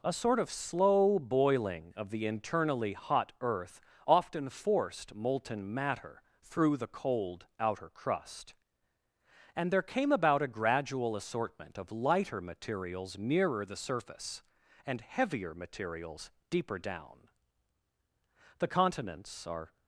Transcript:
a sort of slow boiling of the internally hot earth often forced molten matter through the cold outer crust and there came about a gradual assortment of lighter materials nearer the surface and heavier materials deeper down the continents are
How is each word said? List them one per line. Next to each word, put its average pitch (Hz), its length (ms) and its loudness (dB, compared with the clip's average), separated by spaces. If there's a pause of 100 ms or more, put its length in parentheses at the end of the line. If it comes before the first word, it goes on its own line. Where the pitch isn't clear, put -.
a 175 100 0
sort 240 260 2
of 202 100 -2
slow 196 680 4
boiling 107 760 2
of 101 140 -6
the 110 160 -4
internally 113 680 0
hot - 460 0
earth 104 420 -4 (260)
often 156 420 4
forced 135 680 -2
molten 110 600 -4
matter 131 480 -4 (180)
through 151 360 2
the 117 100 -6
cold 98 600 -2 (120)
outer 107 320 -2
crust - 640 -6 (1000)
and 175 160 0
there 185 100 4
came 285 300 0
about 156 280 6
a 147 60 0
gradual 120 680 2
assortment 101 600 -6
of 95 140 -10
lighter 127 500 0
materials 92 760 -8
nearer 127 460 0
the 98 100 -10
surface - 680 -8 (440)
and 127 140 -4
heavier 131 520 -2
materials 85 760 -10 (180)
deeper 131 300 -2
down 85 500 -10 (1300)
the 175 80 0
continents 143 800 -2
are 82 240 -8 (140)